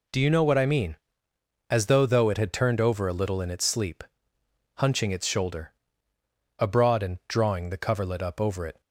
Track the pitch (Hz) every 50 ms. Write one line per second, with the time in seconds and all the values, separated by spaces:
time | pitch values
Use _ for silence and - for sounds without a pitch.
0 | _ _ - 135 135 147 160 165 160 147 139 135 131 135 151 143 101 85 78 _
1 | _ _ _ _ _ _ _ _ _ _ _ _ _ _ 120 117 101 - 139 135
2 | 139 117 123 120 117 107 101 98 110 90 - - 127 123 120 107 110 117 113 101
3 | 98 92 90 90 98 92 95 95 90 90 90 90 - - - 120 107 87 78 _
4 | - _ _ _ _ _ _ _ _ _ _ _ _ _ _ - 135 135 127 -
5 | 113 101 95 90 - - - 104 92 90 85 80 80 - _ _ _ _ _ _
6 | _ _ _ _ _ _ _ _ _ _ _ - 127 101 92 120 120 120 117 110
7 | 101 92 92 - _ - - 113 110 107 98 87 87 87 92 92 - - 113 101
8 | 98 90 92 87 92 87 - - 107 107 95 92 85 78 - _ _ _